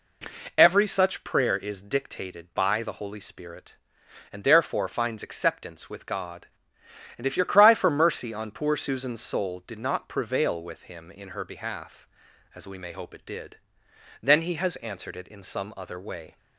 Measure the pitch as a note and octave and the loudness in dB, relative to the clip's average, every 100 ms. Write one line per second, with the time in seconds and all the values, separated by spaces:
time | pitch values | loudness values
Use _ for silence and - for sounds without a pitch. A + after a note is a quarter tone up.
0 | _ _ - - - - E3 F#3 G#3 - | _ _ -14 -12 -4 8 8 8 4 2
1 | F#3+ - - D3 B2 G2 G#2 F#2+ G2+ C3+ | 2 0 -2 2 2 0 -2 -8 -2 -2
2 | - - F#2+ E2+ E2+ - F#2+ G#2+ A2 - | -2 -8 -8 -8 -6 0 2 2 -2 -6
3 | G2+ G#2 - - F2 F2 - - _ _ | -8 -6 -10 -10 -12 -12 -16 -20 _ _
4 | _ - - G2+ G2+ D#3+ - A2 F#2+ - | _ -20 -14 -2 6 6 6 0 0 0
5 | A#2 A2 - - E3+ - F2 E2+ - G#2 | -2 -2 -8 0 0 0 -14 -12 -12 -12
6 | - G2 F2+ F2 - _ _ _ - - | -6 -6 -6 -10 -16 _ _ _ -20 -20
7 | - - C3 F3 F3+ G3 G#3 F#3+ F3 D3 | -18 -4 -2 0 4 8 10 8 4 4
8 | E3 - A#2 G#2+ A2 - D3+ D3 - C3 | 2 2 -6 -6 -6 -2 0 0 0 -2
9 | B2+ A#2 - A#2+ G2 F2+ - G#2+ B2+ E3 | -2 -4 -2 0 0 -4 -10 -6 -2 -2
10 | - C#3+ A2 B2+ D3 E2+ E2+ D#2+ - F2 | -2 -4 -2 0 0 -2 -6 -10 -12 -14
11 | E2 F2+ F#2+ G2 F#2 F#2 A2 F#2 D#2+ - | -14 -14 -10 -8 -8 -8 -8 -8 -10 -18
12 | - _ - _ _ F2+ G2 F#2+ F2+ F2 | -20 _ -20 _ _ -14 -12 -10 -10 -10
13 | F2 D#2+ - G2 D#2+ - _ _ _ - | -10 -12 -10 -10 -10 -18 _ _ _ -20
14 | - - A#2+ D3+ E3 D#3 F3+ - A#2 G2 | -20 -6 4 4 4 -2 -2 -2 -8 -8
15 | - F2+ F#2 G2+ F#2+ A2 G2 G2 F#2 F2+ | -8 -10 -12 -10 -6 -6 -6 -10 -10 -8
16 | G2+ F2+ D#2+ _ _ | -8 -10 -12 _ _